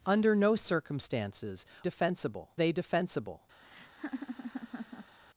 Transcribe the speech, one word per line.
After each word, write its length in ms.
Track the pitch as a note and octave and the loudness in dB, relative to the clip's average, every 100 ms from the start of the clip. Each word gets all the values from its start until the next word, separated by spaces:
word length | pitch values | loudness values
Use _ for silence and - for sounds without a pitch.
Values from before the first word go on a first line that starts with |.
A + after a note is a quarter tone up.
Under 300 | - G#3 A3 | 4 4 6
no 200 | G#3 G3+ | 6 6
circumstances 1080 | A3 - E3 - C#3+ - B2 G2+ - G#2+ F#2 - - | 4 2 0 0 -6 -2 -2 -2 -6 -10 -10 -14 -6
defensible 720 | F3+ - E3+ F3+ C#3 G2 D#2 | -6 0 0 0 -4 -6 -12
they 180 | - E3 | 0 0
defensible. 680 | E3 - E3+ F3 D3 G#2 E2 _ - - - - - D#4 C4 C#4 A#3+ A#3 - - - - - - - - | 0 0 0 0 -4 -6 -12 _ -20 -20 -20 -20 -12 -8 -8 -8 -10 -10 -12 -12 -12 -12 -14 -18 -20 -20